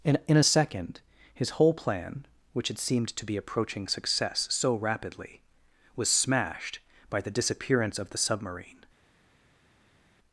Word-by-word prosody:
In 145 -2 +4
in 155 - +6
a 150 - +8
second, 150 - +3 0.3
his - - -3
whole 160 +1 +5
plan, 135 - -6 0.3
which 120 -2 -2
had 105 - -8
seemed 120 -4 0
to 115 0 -7
be 105 -1 -4
approaching 105 -1 -5
success - - 0
so 130 - +2
rapidly, 110 0 -6 0.5
was - - 0
smashed - - +2 0.3
by - - -1
the - - -8
disappearance 120 -6 0
of 100 -3 -9
the 115 - -5
submarine. 100 -6 -3
115 Hz, 140 wpm, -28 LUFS, 105-140 Hz, 0.5 s, a